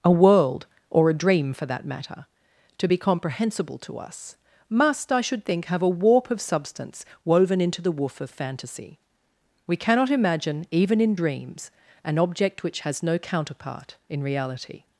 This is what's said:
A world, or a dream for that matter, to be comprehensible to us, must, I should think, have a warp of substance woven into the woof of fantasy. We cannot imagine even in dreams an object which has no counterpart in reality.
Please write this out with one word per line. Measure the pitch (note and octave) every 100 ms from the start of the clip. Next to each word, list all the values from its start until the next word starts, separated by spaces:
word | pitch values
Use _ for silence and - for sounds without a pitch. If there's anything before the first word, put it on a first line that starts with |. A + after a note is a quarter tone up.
A | F3
world, | F3 F#3+ G3+ C3+ C3+ - _ _
or | - D#3+
a |
dream | D#3 F3+ F3+ C#3
for | C3+
that | C3 B2+
matter, | C#3 C3+ - - - _ _ _ _ -
to |
be | F3+ F3+
comprehensible | - F3 E3 C3 A3+ - E3 -
to | - -
us, | - - - - _ _ _
must, | A3+ D4+ C#4 -
I | B3+
should | A3+ A#3 -
think, | E3+ E3+
have | F3
a | F#3
warp | F3 G#3+ B3 B3
of | A3+
substance | - D#3 D3 - B2+ - - -
woven | E3 E3+ F#3 F#3+
into | F3 F3
the | F3
woof | D3+ C#3 -
of | C3+
fantasy. | - C3 C3 B2+ - G#2+ - _ _ _ _ _ _ -
We | F3
cannot | - A#3 C4
imagine | C#4 G3 D#3+ D#3 D3+ -
even | E3 F#3+ A3
in | A3+
dreams | F#3+ E3 B2+ B2+ - - _ _ _
an | E3 D#3
object | F3 E3+ G3 -
which | E3+ -
has | D3+ C3+
no | E3 E3+
counterpart | - E3+ D3 C3+ C3+ B2+ - - _
in | D3
reality. | C#3 C#3 C3 B2+ - - _